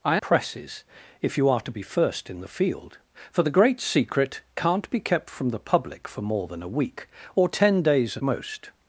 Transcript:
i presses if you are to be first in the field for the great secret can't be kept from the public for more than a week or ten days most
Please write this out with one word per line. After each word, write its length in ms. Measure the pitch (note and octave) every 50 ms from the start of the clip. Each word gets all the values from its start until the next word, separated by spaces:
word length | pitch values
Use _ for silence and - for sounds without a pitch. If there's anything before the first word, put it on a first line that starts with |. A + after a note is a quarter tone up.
| _
i 160 | D3+ D#3
presses 680 | G3 - - F3 D3 - - - - - - - - _ _ - - - - - _
if 180 | - B2+ -
you 120 | D3 C3+ C#3
are 120 | B2+ A2+
to 100 | - -
be 100 | G#2+ G#2
first 480 | F#2 - - F3 E3+ A#2 - - - -
in 100 | F#2+ F2
the 80 | F2+
field 520 | - - - F#3 F#3 G2+ C#2 - - - - _ _ _ - - -
for 100 | - -
the 80 | D#3 D3+
great 300 | C#3+ F3+ G#3+ C4+ B3+ -
secret 640 | - - - D#3 A#2 - - C#3 C#3 - - - _ _ _
can't 320 | - - E3+ F3+ G3+ - -
be 80 | - A3
kept 300 | - - F3+ D#3+ - -
from 200 | - - C3+ B2
the 80 | A#2
public 500 | - _ - - E3 B2 - - - -
for 140 | - - -
more 260 | G#2 G#2 G#2+ G2+ F#2
than 140 | E2+ F2 E2
a 60 | F2+
week 400 | F2+ G#2+ D3 C3+ - _ - - _ - - - - -
or 160 | - F3+
ten 340 | F3 - - G3+ G#3 G3 F#3
days 360 | D#3 D3+ D3 C#3 A#2+ A2 - C3+
most 500 | C3+ C#3 A#2 - - - - - - - _ _ _